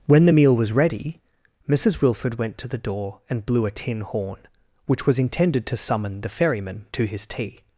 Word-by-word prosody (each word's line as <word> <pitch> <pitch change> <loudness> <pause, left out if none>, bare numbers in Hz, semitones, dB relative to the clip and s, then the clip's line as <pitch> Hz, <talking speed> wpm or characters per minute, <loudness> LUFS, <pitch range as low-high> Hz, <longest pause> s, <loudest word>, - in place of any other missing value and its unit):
When 150 +3 +8
the 170 - +7
meal 145 -5 +7
was 115 -2 0
ready, 155 +4 0 0.5
Missus 160 +7 +3
Wilford 125 -2 +1
went 115 -3 -5
to 125 - -8
the 130 - -5
door 100 -3 -7
and 115 -5 -4
blew 120 -2 +1
a 105 - -3
tin 110 +1 -6
horn, 100 -1 -6 0.5
which 135 -2 -1
was 135 -2 +3
intended 130 0 +1
to 120 - -3
summon 105 -4 -2
the 115 - -6
ferryman 105 - -2
to 120 - 0
his 105 -1 -5
tea. - - -7
120 Hz, 200 wpm, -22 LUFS, 105-140 Hz, 0.5 s, When